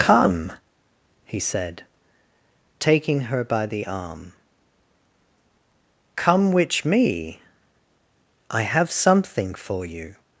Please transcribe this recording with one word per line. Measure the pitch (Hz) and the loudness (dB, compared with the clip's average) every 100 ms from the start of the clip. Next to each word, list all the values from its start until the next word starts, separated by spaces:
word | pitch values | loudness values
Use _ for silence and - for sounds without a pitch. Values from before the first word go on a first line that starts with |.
Come!" | - 226 - 85 80 - _ _ _ _ _ _ - | 4 4 4 -2 -8 -14 _ _ _ _ _ _ -12
he | 104 | -8
said, | - 101 90 85 - _ _ _ _ _ _ _ _ _ | -6 -6 -6 -12 -20 _ _ _ _ _ _ _ _ _
taking | 156 156 156 143 | 2 2 2 -2
her | 120 127 | 0 -4
by | 117 113 107 | -2 -2 -2
the | 107 | -6
arm." | 92 95 87 80 90 _ _ _ _ _ _ _ _ _ _ _ _ _ _ _ _ _ _ | -6 -8 -8 -12 -16 _ _ _ _ _ _ _ _ _ _ _ _ _ _ _ _ _ _
Come | - - 185 196 | -2 2 4 4
which | 180 170 - | 4 2 0
me! | 147 214 220 85 80 - _ _ _ _ _ _ _ _ _ _ _ | 2 2 2 0 -8 -12 _ _ _ _ _ _ _ _ _ _ _
I | 113 | -2
have | 104 143 170 | 0 0 0
something | - 190 190 185 - 95 | 2 4 4 2 -4 -6
for | 87 - 95 | -8 -6 -6
you | 87 82 80 101 _ _ | -6 -10 -14 -16 _ _